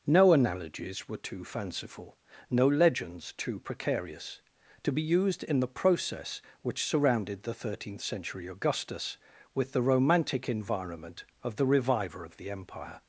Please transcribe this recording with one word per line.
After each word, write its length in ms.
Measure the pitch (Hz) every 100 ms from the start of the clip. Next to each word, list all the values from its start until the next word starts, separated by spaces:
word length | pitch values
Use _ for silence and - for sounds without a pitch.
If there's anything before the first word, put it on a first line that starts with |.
| -
No 260 | 170 190
analogies 720 | 151 117 90 82 - 92 95 -
were 140 | 107
too 240 | - 95
fanciful, 720 | 90 - 101 - - - 90 _ _ - -
no 180 | 123 135
legends 680 | 143 170 131 87 87 -
too 260 | - - 101
precarious, 840 | - - - 117 90 78 - - _ _ _ -
to 100 | -
be 100 | 135
used 420 | 156 170 196 175
in 180 | - 139
the 160 | 127 -
process 640 | 190 180 - 76 - - - _
which 240 | 127 - -
surrounded 580 | 151 143 117 98 98
the 100 | 117
thirteenth 480 | 107 113 104 104 101
century 460 | - 98 90 95 87
Augustus 680 | 92 - - - 82 - - - - -
with 200 | - 123
the 80 | 131
romantic 680 | 123 131 135 175 151 127 131
environment 760 | 110 101 101 90 82 80 85 - _
of 140 | 123 107
the 80 | 135
reviver 580 | 139 123 117 95 92
of 140 | 80 -
the 120 | 95
Empire. 480 | 98 92 - 78 78